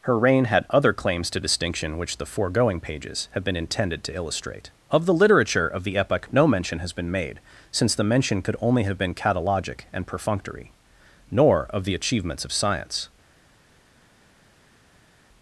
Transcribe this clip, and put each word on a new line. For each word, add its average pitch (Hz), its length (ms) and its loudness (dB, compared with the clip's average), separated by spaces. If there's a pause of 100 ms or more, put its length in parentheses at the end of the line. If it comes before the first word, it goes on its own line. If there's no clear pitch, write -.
Her 123 120 2
reign 131 280 6
had 107 260 2
other 127 220 4
claims 87 360 -2
to 92 100 -4
distinction 82 600 -4
which 87 180 -6
the - 80 -8
foregoing 101 540 0
pages - 520 -10
have 104 120 -4
been 95 120 -2
intended 82 500 -4
to 76 100 -8
illustrate. 78 560 -8 (180)
Of 160 160 2
the 185 80 4
literature 160 540 4
of 92 160 -6
the 95 120 -4
epoch 95 360 0
no 139 160 6
mention 90 320 0
has 85 120 -6
been 87 200 -6
made, 87 280 -4 (300)
since - 240 2
the 113 100 0
mention 110 380 2
could 104 180 -2
only 120 240 2
have 95 140 -4
been 90 160 -2
catalogic 92 800 -2
and 92 140 -6
perfunctory. - 680 -6 (560)
Nor 104 400 4
of 101 140 -4
the 95 120 0
achievements 85 480 -4
of - 80 -10
science. - 600 -4 (2250)